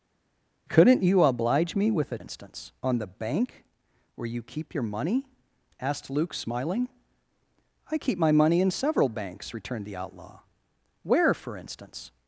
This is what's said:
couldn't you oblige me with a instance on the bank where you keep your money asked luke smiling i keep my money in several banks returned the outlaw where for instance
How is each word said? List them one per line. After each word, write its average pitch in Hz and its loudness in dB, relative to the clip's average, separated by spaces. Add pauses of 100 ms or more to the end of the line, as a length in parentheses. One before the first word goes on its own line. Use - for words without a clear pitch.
(680)
couldn't 226 8
you 180 4
oblige 127 2
me 208 0
with 180 -2
a 113 -6
instance - -14
on 127 0
the 107 -6
bank 120 -4 (500)
where 120 -6
you 117 -6
keep - -10
your 139 -2
money 127 -2 (540)
asked 139 -4
luke 147 -2
smiling 156 -4 (1000)
i 311 -2
keep 208 -2
my 160 4
money 156 4
in 190 2
several 240 0
banks 101 -8
returned 110 -8
the 101 -10
outlaw 90 -12 (640)
where 254 2
for 110 -8
instance - -14 (160)